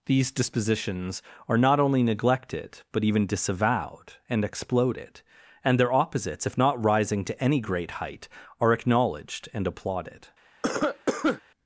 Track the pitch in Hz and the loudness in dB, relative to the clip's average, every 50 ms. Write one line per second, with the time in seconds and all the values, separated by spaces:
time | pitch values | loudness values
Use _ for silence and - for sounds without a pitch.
0 | _ - 135 135 131 - - 127 117 - - 120 104 110 110 104 - - 92 90 | _ 2 2 2 2 0 0 -2 -4 -2 -2 -2 0 0 0 0 -2 -6 -6 -4
1 | 90 92 95 - _ - - - - - 113 113 127 135 143 143 143 139 139 131 | -6 -6 -8 -10 _ -18 -20 -18 -2 0 2 4 6 4 4 4 4 4 4 4
2 | 120 117 110 110 - 123 127 127 - - - 80 - - - - - _ - 110 | 4 2 2 2 2 0 0 0 -2 -8 -8 -8 -8 -12 -16 -20 -20 _ -4 0
3 | 107 107 104 107 104 92 104 95 - - 98 90 107 113 123 101 - - - - | 0 2 2 2 2 0 -2 -2 -2 -4 -2 0 0 0 0 0 -4 -8 -12 -18
4 | - - - _ _ _ 123 110 104 104 - - - - 127 123 123 127 113 - | -20 -20 -20 _ _ _ -2 -2 -2 -4 -6 -10 -6 0 0 2 2 0 -2 -6
5 | - - _ - _ _ _ - - - - _ - 135 127 120 123 120 127 135 | -12 -16 _ -20 _ _ _ -20 -20 -20 -20 _ 0 2 4 4 4 4 4 2
6 | 156 160 - 131 95 92 76 - - - - 123 127 139 147 120 107 107 107 110 | 0 0 -2 -6 -4 -4 -6 -4 -6 -4 0 2 2 2 0 2 2 2 4 4
7 | 107 92 107 101 92 - 110 - 131 123 151 139 107 95 92 87 85 80 - - | 2 0 -2 -4 -2 -6 -6 -2 0 0 0 0 0 -2 -4 -4 -4 -6 -8 -8
8 | 85 73 - - - - - - - - - _ 120 113 117 113 - 123 117 120 | -10 -10 -10 -14 -20 -20 -20 -20 -20 -20 -6 _ 2 2 2 2 2 2 2 4
9 | 127 104 76 73 - - - - - - - 110 95 90 - - - 101 92 90 | 2 0 -2 -6 -10 -12 -14 -14 -14 -10 -6 -4 -4 -4 -4 -4 -8 -6 -6 -6
10 | 80 - - - - - _ _ _ _ _ _ - - - - 302 285 - - | -8 -10 -16 -20 -20 -20 _ _ _ _ _ _ -6 -6 -2 -2 -2 -2 -4 -4
11 | _ - - - - 302 - - _ _ _ _ _ | _ -4 -4 0 -2 -2 -2 -2 _ _ _ _ _